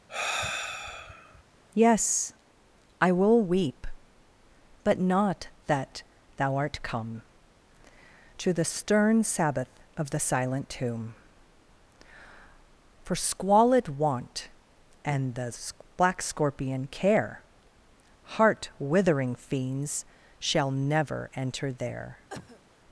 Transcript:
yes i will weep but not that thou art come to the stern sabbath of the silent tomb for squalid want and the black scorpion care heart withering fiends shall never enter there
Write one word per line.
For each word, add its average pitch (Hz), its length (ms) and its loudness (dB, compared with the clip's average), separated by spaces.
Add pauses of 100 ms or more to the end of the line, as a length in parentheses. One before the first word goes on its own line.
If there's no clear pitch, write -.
(1700)
yes - 600 4 (680)
i 180 100 6
will 202 300 6
weep 175 460 0 (960)
but - 160 2
not 185 480 2 (180)
that 135 380 -2 (340)
thou 135 180 0
art 143 280 -2
come 113 400 -6 (1160)
to 185 140 0
the 165 120 0
stern 214 580 2
sabbath 143 600 -2 (140)
of 151 140 -4
the 151 80 -2
silent 131 500 -2
tomb 113 460 -6 (1900)
for - 140 -4
squalid 208 840 2
want 139 520 -4 (540)
and 135 300 -2
the 123 180 -6 (460)
black 180 240 2
scorpion 135 720 -4
care 151 520 0 (920)
heart 220 400 2
withering 143 560 2
fiends 135 720 -6 (340)
shall 143 300 0
never 135 640 -2
enter 135 400 -4
there 120 460 -8 (720)